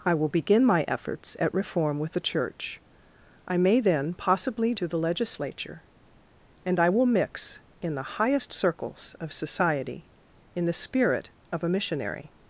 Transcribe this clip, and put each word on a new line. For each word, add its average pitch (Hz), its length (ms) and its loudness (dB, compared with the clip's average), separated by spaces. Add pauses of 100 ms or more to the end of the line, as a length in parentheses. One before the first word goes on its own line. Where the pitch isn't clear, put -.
I 175 80 4
will 151 160 2
begin 196 360 4
my 175 220 4
efforts - 520 -6
at 165 140 0
reform 156 460 0
with 156 140 -4
the 180 60 0
Church; - 640 -4 (680)
I 180 100 0
may 185 220 6
then 175 360 2
possibly 226 600 0
to 180 120 -4
the 165 100 -2
Legislature, 165 880 -4 (800)
and 180 160 0
I 170 80 6
will 226 180 4
mix - 540 -2 (220)
in 160 140 -4
the 135 200 -8
highest 262 380 0
circles - 680 -2
of 160 140 -8
society 151 720 -2 (480)
in 175 140 0
the 170 60 0
spirit 190 580 0 (200)
of 165 140 -4
a 170 40 0
missionary. 147 600 -4 (180)